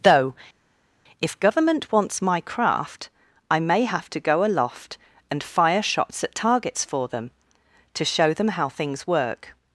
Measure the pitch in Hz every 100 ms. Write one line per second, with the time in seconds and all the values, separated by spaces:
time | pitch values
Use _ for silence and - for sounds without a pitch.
0 | 202 151 131 - - _ _ _ _ _
1 | _ _ 165 - 196 320 320 311 - 214
2 | 196 - 190 175 - - 226 - 151 -
3 | - _ _ _ _ 160 165 185 240 185
4 | - 156 156 156 214 175 123 - - -
5 | _ _ _ 147 - - 165 190 - -
6 | - - - - 220 247 175 - - 139
7 | 123 120 123 _ _ _ _ _ _ -
8 | 156 - 156 160 214 175 139 - 147 135
9 | - 165 123 - - - _